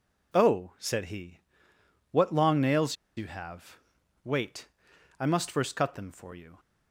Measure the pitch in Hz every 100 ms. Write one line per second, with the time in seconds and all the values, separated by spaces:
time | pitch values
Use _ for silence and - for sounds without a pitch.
0 | _ _ _ 175 220 98 90 _ - 113
1 | 85 104 87 82 _ _ _ _ _ _
2 | _ 143 180 156 156 151 131 147 151 -
3 | _ - 98 92 85 87 - - _ _
4 | _ _ 120 139 110 - - _ _ _
5 | _ _ 135 170 - 147 127 - 139 -
6 | 98 - 90 90 82 82 _ _ _